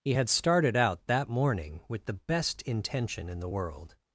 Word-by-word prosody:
He 135 -2 +1
had 130 -4 +2
started 150 - +5
out 120 -2 +3
that 130 +4 +2
morning 105 - -1
with 110 -4 -7
the - - -4
best 160 - -1
intention 115 - -4
in 90 0 -8
the 90 - -6
world. 85 -4 -7
115 Hz, 190 wpm, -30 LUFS, 90-135 Hz, -, started